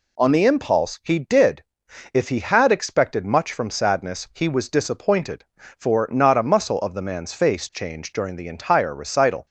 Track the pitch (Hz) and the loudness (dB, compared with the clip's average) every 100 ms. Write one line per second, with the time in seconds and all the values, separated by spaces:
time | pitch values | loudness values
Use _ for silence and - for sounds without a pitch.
0 | _ - 127 151 214 285 - 90 82 - | _ 0 2 4 4 2 2 0 0 -8
1 | - 165 131 262 147 78 _ _ _ - | -4 -4 2 4 4 2 _ _ _ -20
2 | - 131 - 120 - 208 262 208 - - | -2 -2 0 -4 2 4 4 2 0 0
3 | 131 113 95 139 165 - 110 - 107 95 | 2 0 0 0 0 -8 -8 -2 0 0
4 | 90 92 - - 165 135 - 147 - 120 | -4 -10 -12 -6 -2 -2 0 -2 -2 -4
5 | - 196 - 76 _ _ - _ 127 113 | 0 0 -2 -12 _ _ -20 _ 0 0
6 | 110 127 139 127 117 208 - 107 98 92 | 0 2 4 4 2 0 0 -4 -4 -6
7 | 98 90 82 - 170 92 - - 90 80 | -6 -8 -10 -2 0 0 -8 -10 -10 -10
8 | 76 - 98 90 85 85 - 175 87 71 | -8 -6 -6 -8 -12 -12 0 0 0 -6
9 | 73 - 135 80 - | -6 0 0 0 -12